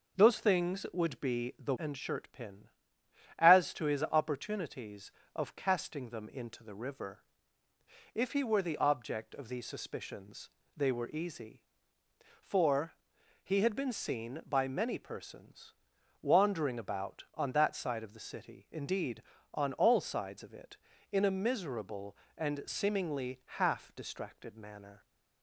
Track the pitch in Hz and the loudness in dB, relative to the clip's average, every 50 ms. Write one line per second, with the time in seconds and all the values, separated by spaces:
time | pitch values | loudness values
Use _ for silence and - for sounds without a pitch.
0 | _ _ _ - 196 233 226 - - 220 185 180 175 175 185 196 - - - 175 | _ _ _ 8 8 8 8 6 2 4 4 4 2 0 -2 -4 -6 -6 -2 0
1 | 170 160 135 - - 131 120 120 120 123 - - 120 143 135 - 170 151 143 139 | 0 0 0 -2 -2 0 0 0 -2 -4 -6 -6 -4 -4 -2 -2 -2 -6 -6 -6
2 | - - 151 - - - - - 123 101 98 98 - - _ _ _ _ _ _ | -6 -6 -6 -6 -6 -12 -12 -12 -10 -10 -10 -16 -20 -20 _ _ _ _ _ _
3 | _ _ _ - - - - - 165 165 180 190 170 - - - 165 147 147 135 | _ _ _ -20 -20 -20 -2 8 10 10 10 10 8 2 -6 -2 0 0 2 0
4 | 147 - - 156 151 - 147 - - - 208 208 175 - - 135 117 104 104 101 | 0 4 2 2 4 2 -4 -4 -4 -6 -4 -4 -4 -6 -6 -8 -8 -8 -10 -12
5 | - - _ _ _ _ _ - 147 - - - - 190 185 175 - - - 147 | -14 -16 _ _ _ _ _ -4 -4 -4 -6 -4 0 0 0 0 0 -8 -8 -8
6 | 127 113 113 113 104 107 123 135 120 113 - - 113 107 101 101 117 131 135 _ | -8 -6 -8 -8 -8 -8 -8 -8 -8 -8 -10 -14 -14 -12 -8 -6 -6 -8 -4 _
7 | 110 98 95 - _ _ _ _ _ _ _ _ _ _ _ _ _ _ - - | -6 -6 -6 -10 _ _ _ _ _ _ _ _ _ _ _ _ _ _ -20 -20
8 | - - _ 220 254 240 - 285 277 226 220 202 170 175 151 - 131 143 147 131 | -20 -8 _ -2 -2 0 0 -2 0 2 2 2 2 0 0 2 4 4 4 2
9 | - - 120 110 - _ - - 127 113 127 127 113 - - 123 - - - 123 | 0 -6 -6 -6 -6 _ -12 -12 -6 -6 -6 -6 -6 -8 -8 -8 -8 -6 -6 -8
10 | - - 117 104 95 104 110 - - - _ _ _ _ _ - 143 135 123 120 | -6 -8 -10 -10 -10 -14 -16 -16 -18 -18 _ _ _ _ _ 0 2 2 2 0
11 | 120 - - 156 170 175 - - 113 113 117 - _ _ _ _ _ _ _ _ | -2 -4 -4 -4 -4 -6 -6 -10 -12 -14 -14 -20 _ _ _ _ _ _ _ _
12 | _ _ _ _ _ - - _ _ - - 190 170 147 139 139 160 165 _ _ | _ _ _ _ _ -20 -20 _ _ 0 2 4 6 6 4 2 0 -4 _ _
13 | _ _ _ _ _ _ _ _ _ - 190 202 202 233 208 240 285 269 233 - | _ _ _ _ _ _ _ _ _ 0 2 4 4 2 2 0 -2 -2 -2 -4
14 | - - 135 113 113 117 127 160 - 135 131 135 135 131 131 156 220 254 220 143 | -4 -4 -4 -4 -4 -6 -8 -8 -6 0 0 2 2 2 0 -2 -2 -2 -2 -6
15 | - - 120 98 - - - 110 98 82 - - - - _ _ _ _ _ _ | -6 -8 -10 -10 -8 -12 -16 -16 -18 -20 -20 -20 -20 -20 _ _ _ _ _ _
16 | _ _ _ _ - 143 156 185 202 208 196 165 151 135 120 120 104 - 104 95 | _ _ _ _ 2 6 6 6 6 4 2 0 0 -2 -2 -4 -4 -4 -4 -4
17 | 98 101 - - - _ _ - 151 135 123 147 156 - - - - 135 120 113 | -4 -6 -8 -14 -20 _ _ -2 -2 2 4 4 2 2 0 -4 -4 -4 -4 -4
18 | 110 101 107 113 - - - 117 - - 113 107 - _ - 156 143 - 185 196 | -6 -10 -12 -14 -12 -10 -10 -10 -10 -12 -18 -18 -18 _ -8 -6 -2 -2 -2 0
19 | 170 131 113 117 - - - - _ _ - 156 143 139 131 - 165 226 247 190 | 0 -2 -4 -6 -12 -20 -20 -20 _ _ -4 -2 -2 -2 2 4 4 4 4 4
20 | - - - 123 98 95 101 - 113 104 110 - - _ - _ _ _ - _ | 0 -2 -4 -4 -4 -4 -8 -12 -14 -14 -14 -16 -16 _ -20 _ _ _ -20 _
21 | _ _ - 196 202 196 190 190 196 233 262 214 185 147 123 113 101 92 104 98 | _ _ 0 2 2 2 2 0 0 0 -2 -2 -4 -4 -4 -4 -4 -6 -8 -8
22 | 101 101 - _ _ _ _ - 160 147 147 143 - - - - - 202 208 196 | -8 -10 -12 _ _ _ _ -4 -2 -2 -2 -4 -6 -8 -4 -2 -2 0 0 0
23 | 185 160 147 139 127 123 127 - _ - - - 190 165 127 110 - - _ - | -2 0 -2 -2 -2 -4 -6 -8 _ -16 -2 0 2 2 2 -2 -8 -14 _ -10
24 | 123 - - - 117 104 - _ - 117 101 110 104 104 104 104 101 101 101 101 | -10 -10 -8 -8 -8 -10 -10 _ -14 -12 -12 -12 -12 -12 -12 -12 -14 -16 -18 -20
25 | _ _ _ _ _ _ _ _ | _ _ _ _ _ _ _ _